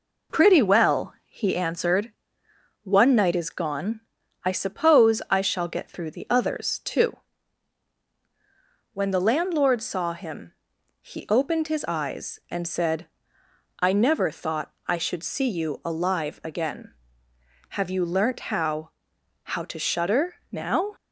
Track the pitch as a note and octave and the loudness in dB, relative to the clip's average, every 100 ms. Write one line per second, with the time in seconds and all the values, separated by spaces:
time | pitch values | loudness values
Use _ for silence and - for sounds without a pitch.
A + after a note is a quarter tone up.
0 | _ _ _ - F4+ F4 F#3+ G#3 F3+ C3+ | _ _ _ 4 6 6 6 4 4 2
1 | - _ _ - G3 F3+ E3+ E3+ F3 F#3 | -2 _ _ -4 -2 0 -2 -2 0 0
2 | A3 _ _ _ _ _ _ _ F#3+ G3 | -2 _ _ _ _ _ _ _ 2 4
3 | C4 A#3+ F#3 F3 D#3+ - D#3+ C#3+ F3+ A3 | 6 4 2 0 -4 -4 -4 -2 -4 -8
4 | _ _ _ _ F#3 F#3+ G3 - D#4+ D4 | _ _ _ _ -6 -4 -6 0 6 6
5 | A3+ A3 - F#3+ G3 - F3 F3 - - | 6 2 -2 -2 -2 -4 -4 -6 -8 -8
6 | E3 - - B3 F#3 - - - - C#4 | -8 -8 0 0 0 -4 -6 -8 -4 0
7 | F3 - _ _ _ _ _ _ _ _ | 0 -2 _ _ _ _ _ _ _ _
8 | _ _ _ _ _ _ _ _ _ G3 | _ _ _ _ _ _ _ _ _ -4
9 | G3 F#3+ G3 C#4+ F#4 D#4+ C#4 A#3+ - F#3 | 0 2 2 2 0 2 2 2 -2 -4
10 | E3+ E3+ F3 D3 E3+ _ _ _ _ _ | -4 -4 -8 -10 -14 _ _ _ _ _
11 | - - - A3+ C#4 E4 D#4 D#4 - E3 | -14 -12 0 0 2 -2 -2 -4 -2 -4
12 | C#3 - - - _ F3 E3+ - E3+ D#3+ | -4 -6 -10 -16 _ -6 -4 -2 0 -2
13 | E3+ _ _ _ _ _ _ _ F#3 G3+ | -6 _ _ _ _ _ _ _ 2 4
14 | A#3+ D4+ F3 - D#3+ D#3 - _ - E3+ | 2 2 -2 -2 -4 -4 -6 _ -4 -2
15 | - E3+ - - C4+ F3+ D#3+ C#3+ E3+ E3 | -2 -6 -6 -4 -2 -2 -4 -4 -4 -2
16 | F3+ F3+ D3+ - D#3+ D3+ D#3+ - - _ | 0 0 -4 -6 -10 -4 -6 -6 -16 _
17 | _ _ _ _ _ _ _ - F3+ F#3+ | _ _ _ _ _ _ _ -6 -2 0
18 | F3 F3+ A#3 B3 - G3 D#3+ D#3 D#3 _ | 0 2 0 -2 -4 -2 0 -2 -8 _
19 | _ _ _ _ - F#3+ D#3+ D#3 - - | _ _ _ _ -8 -8 -6 -6 -4 -2
20 | F3 A#3 F4+ - _ - E3+ A#3+ G4+ - | 0 0 0 -8 _ -8 -2 -2 -2 -8
21 | _ | _